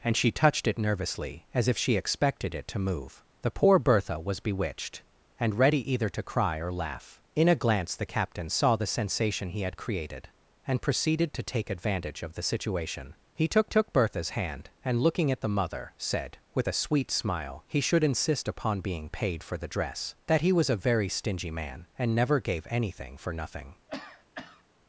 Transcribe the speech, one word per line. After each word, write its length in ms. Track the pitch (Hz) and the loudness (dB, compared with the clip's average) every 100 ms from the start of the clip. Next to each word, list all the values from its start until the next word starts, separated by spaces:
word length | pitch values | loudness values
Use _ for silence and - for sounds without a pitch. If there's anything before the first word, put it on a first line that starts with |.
and 140 | 117 113 | 0 2
she 140 | 120 | 2
touched 360 | - 151 - 120 | 6 4 4 -2
it 120 | 104 | 0
nervously, 680 | 107 98 90 - 76 85 _ | 0 0 -2 -4 -6 -8 _
as 140 | 127 113 | 0 2
if 100 | 120 | 2
she 180 | - | 2
expected 600 | 104 - - 139 - 90 | 0 0 0 0 0 -6
it 120 | 80 - | -6 -6
to 120 | 104 | -2
move. 440 | 95 82 67 - _ _ | -2 -2 -6 -14 _ _
The 100 | 117 | -4
poor 280 | - 196 190 | 4 6 6
Bertha 400 | 127 110 - 80 | 6 4 4 -4
was 200 | 85 98 | -2 -2
bewitched, 640 | 110 98 82 - - - _ _ _ _ | -2 0 -2 -4 -12 -12 _ _ _ _
and 180 | 113 104 | -2 4
ready 340 | 131 147 131 | 4 4 0
either 180 | 123 110 | 0 0
to 140 | - | -2
cry 340 | - 127 98 80 | -2 0 0 0
or 140 | 87 | -2
laugh. 500 | 90 80 65 - - _ | -2 -4 -6 -14 -20 _
In 120 | - 170 | 2 4
a 80 | |
glance 400 | 160 117 107 87 | 6 4 2 0
the 100 | - | -4
captain 440 | 104 117 95 - 80 | -4 -2 -2 -4 -4
saw 260 | - 139 | 2 4
the 120 | 110 104 | 4 0
sensation 640 | - 101 - 110 - 92 | 0 -2 0 0 0 -4
he 120 | 98 | -2
had 160 | 92 - | -4 -4
created, 520 | - 95 76 67 - _ _ _ - | -4 -4 -4 -10 -14 _ _ _ -2
and 140 | 131 | 0
proceeded 520 | - - 160 156 165 | 0 0 2 2 0
to 100 | - | -2
take 260 | - 120 - | -4 -4 -2
advantage 540 | 95 110 95 85 - | -2 0 0 -2 -6
of 100 | 82 | -8
the 100 | 82 | -6
situation. 720 | - 113 110 90 80 - 67 - _ | -4 -2 -2 -2 -2 -8 -12 -16 _
He 140 | - 156 | -2 2
took 260 | 220 214 | 4 4
took 260 | 214 - | 2 4
Bertha's 380 | 147 110 92 85 | 2 2 0 -4
hand, 400 | - 87 69 - _ | -4 -4 -6 -12 _
and, 180 | 131 120 | -2 2
looking 300 | 147 - 147 | 2 2 0
at 80 | 127 | 0
the 80 | 107 | 0
mother, 440 | 101 90 - - _ | 0 0 -4 -10 _
said, 400 | - 95 65 - _ | -4 -4 -4 -14 _
with 140 | - 110 | -2 -2
a 60 | |
sweet 380 | - - 151 - | -2 0 0 0
smile, 540 | - - 87 69 65 _ | -2 -2 -4 -6 -12 _
he 140 | 143 | -2
should 220 | - 165 | 2 2
insist 440 | 151 127 - 143 - | 2 2 0 0 -2
upon 340 | - 110 101 | -2 -2 0
being 280 | 95 85 78 | -2 -4 -6
paid 340 | - 107 - | -2 -2 -2
for 140 | - 85 | -6 -6
the 100 | 76 | -4
dress, 480 | 101 76 - - - - | -2 -4 -4 -10 -12 0
that 160 | 156 | 2
he 100 | 165 | 4
was 160 | 180 151 | 4 2
a 80 | 110 | 2
very 320 | 123 117 95 | 2 2 2
stingy 420 | - - 92 85 | -2 -2 -4 -4
man, 360 | 82 76 67 85 - | -6 -6 -10 -14 -4
and 180 | 120 | 0
never 240 | 113 120 143 | 2 2 2
gave 280 | 107 82 - | 0 -4 -2
anything 480 | 120 110 - 65 67 | -2 -2 -4 -14 -8
for 160 | - | -6
nothing. 420 | 82 78 78 71 - _ - - - _ - - - _ _ | -6 -6 -10 -14 -20 _ -12 -12 -20 _ -16 -16 -20 _ _